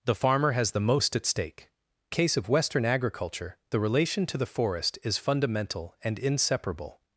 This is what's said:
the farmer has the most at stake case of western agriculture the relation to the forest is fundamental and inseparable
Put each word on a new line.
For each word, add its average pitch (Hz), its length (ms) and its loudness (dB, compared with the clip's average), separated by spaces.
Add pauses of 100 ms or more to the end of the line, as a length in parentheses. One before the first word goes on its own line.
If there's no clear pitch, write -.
the 117 120 2
farmer 135 380 2
has 120 180 0
the 107 80 0
most 120 360 2
at 117 120 -2
stake - 420 -4 (440)
case 170 220 2
of 98 120 -2
western 135 380 2
agriculture 117 720 -2 (120)
the 113 100 2
relation 143 480 2
to - 100 -6
the 127 80 0
forest 95 560 -2
is 110 160 -2
fundamental 107 800 -2 (100)
and 110 140 -2
inseparable 120 800 -2 (160)